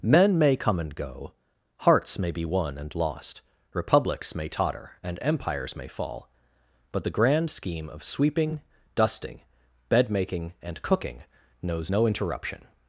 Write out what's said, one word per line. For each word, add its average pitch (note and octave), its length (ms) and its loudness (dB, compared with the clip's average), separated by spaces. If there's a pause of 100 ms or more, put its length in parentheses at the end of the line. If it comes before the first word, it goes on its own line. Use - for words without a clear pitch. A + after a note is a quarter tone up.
Men E3+ 380 6
may D3 160 6
come G2 240 0
and D#2 160 -4
go, C2+ 380 -8 (440)
hearts - 400 4
may F2 140 0
be E2 120 -4
won D#2+ 360 -2
and - 180 -8
lost, D#2+ 460 -4 (320)
republics F#2 600 2
may D#2+ 140 -4
totter - 440 -4 (120)
and F2 160 -4
empires D2+ 560 -4
may C2+ 120 -8
fall, - 420 -8 (640)
but F#2+ 120 -2
the G#2 80 -2
grand C#3+ 400 2
scheme D#2+ 400 -6
of - 140 -10
sweeping, D#3 580 0 (320)
dusting, - 480 0 (480)
bed A#2 220 4
making, F2+ 500 -2
and F2 220 -8
cooking - 400 -2 (400)
knows E2+ 280 -4
no G#2+ 180 2
interruption. - 580 -4 (240)